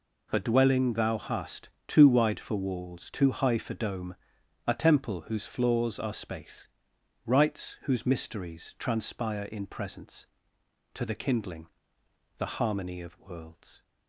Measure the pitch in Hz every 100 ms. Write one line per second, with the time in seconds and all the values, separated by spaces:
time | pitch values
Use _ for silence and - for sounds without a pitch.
0 | _ _ _ 107 104 120 135 131 127 107
1 | 113 110 - 110 85 - - _ - -
2 | 143 123 110 104 - 104 95 90 90 87
3 | - - 139 113 131 117 - 117 110 95
4 | 90 - _ _ _ _ - - 165 147
5 | - 90 - 110 - - 123 117 117 -
6 | 107 101 - 85 - - - _ _ _
7 | _ _ - 127 151 - - - - 127
8 | 123 127 - 104 90 82 - - - 113
9 | - - 113 104 101 107 101 - 101 -
10 | 71 - - _ _ _ _ _ _ -
11 | 110 104 - 120 98 82 82 _ _ _
12 | _ _ _ _ 98 - 113 101 90 90
13 | 87 - - 87 80 80 - - _ _